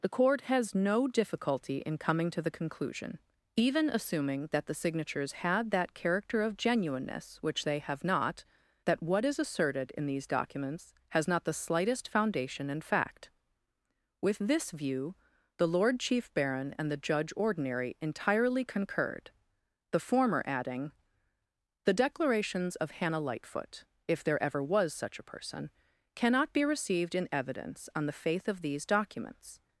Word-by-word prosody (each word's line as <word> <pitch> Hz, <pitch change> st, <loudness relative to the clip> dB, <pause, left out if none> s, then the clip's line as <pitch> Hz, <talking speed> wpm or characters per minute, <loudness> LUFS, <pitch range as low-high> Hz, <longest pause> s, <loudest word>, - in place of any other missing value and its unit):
The 190 Hz, -, 0 dB
Court 260 Hz, +6 st, +5 dB
has 250 Hz, -5 st, +1 dB
no 205 Hz, +6 st, +4 dB
difficulty 160 Hz, -, -1 dB
in 155 Hz, +1 st, -5 dB
coming 165 Hz, +1 st, +1 dB
to 170 Hz, -, -3 dB
the 165 Hz, -, 0 dB
conclusion, 160 Hz, 0 st, -6 dB, 0.4 s
even 270 Hz, +7 st, +5 dB
assuming 150 Hz, -, -1 dB
that 150 Hz, -1 st, 0 dB
the -, -, -4 dB
signatures 155 Hz, -3 st, -3 dB
had 215 Hz, +6 st, +2 dB
that 185 Hz, -4 st, +1 dB
character 195 Hz, +5 st, +1 dB
of 215 Hz, -1 st, -1 dB
genuineness 190 Hz, -, 0 dB
which 155 Hz, 0 st, 0 dB
they 150 Hz, -1 st, +1 dB
have 145 Hz, -1 st, -5 dB
not, 185 Hz, +1 st, +1 dB, 0.4 s
that -, -, +2 dB
what 190 Hz, +5 st, +2 dB
is 285 Hz, +1 st, +2 dB
asserted 140 Hz, -, 0 dB
in 150 Hz, -1 st, -3 dB
these 135 Hz, 0 st, -3 dB
documents 140 Hz, +3 st, -3 dB
has 160 Hz, -1 st, +2 dB
not 175 Hz, -2 st, +2 dB
the 160 Hz, -3 st, -1 dB
slightest 185 Hz, +10 st, +1 dB
foundation 205 Hz, -, 0 dB
in 150 Hz, +3 st, -4 dB
fact." -, -, 0 dB, 0.9 s
With 200 Hz, +3 st, +2 dB
this 290 Hz, +11 st, +2 dB
view 140 Hz, 0 st, -4 dB, 0.4 s
the 170 Hz, -, +4 dB
Lord 210 Hz, +10 st, +4 dB
Chief 245 Hz, -1 st, 0 dB
Baron 135 Hz, -1 st, 0 dB
and 155 Hz, -1 st, -1 dB
the 145 Hz, -1 st, -4 dB
Judge 155 Hz, +1 st, +1 dB
Ordinary 135 Hz, -, -1 dB
entirely 225 Hz, -, +2 dB
concurred, 205 Hz, -3 st, -2 dB, 0.6 s
the -, -, +4 dB
former 255 Hz, -4 st, +3 dB
adding:"... 135 Hz, +2 st, -3 dB, 0.9 s
the 200 Hz, -, +6 dB
declarations 215 Hz, -, +2 dB
of 155 Hz, -2 st, -3 dB
Hannah 160 Hz, -3 st, -1 dB
Lightfoot, 130 Hz, -7 st, -6 dB, 0.2 s
if 165 Hz, -3 st, +1 dB
there 150 Hz, -2 st, +2 dB
ever 145 Hz, -1 st, 0 dB
was 175 Hz, 0 st, +2 dB
such -, -, -6 dB
a -, -, -17 dB
person, -, -, -9 dB, 0.5 s
cannot 255 Hz, +5 st, +4 dB
be 295 Hz, -2 st, +4 dB
received 185 Hz, -, +1 dB
in 180 Hz, -1 st, -1 dB
evidence 135 Hz, -2 st, -4 dB
on 155 Hz, -1 st, 0 dB
the 145 Hz, -, -6 dB
faith 165 Hz, +5 st, -1 dB
of 200 Hz, -4 st, -2 dB
these 145 Hz, -1 st, -3 dB
documents 205 Hz, -1 st, -2 dB
170 Hz, 155 wpm, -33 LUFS, 145-215 Hz, 0.9 s, the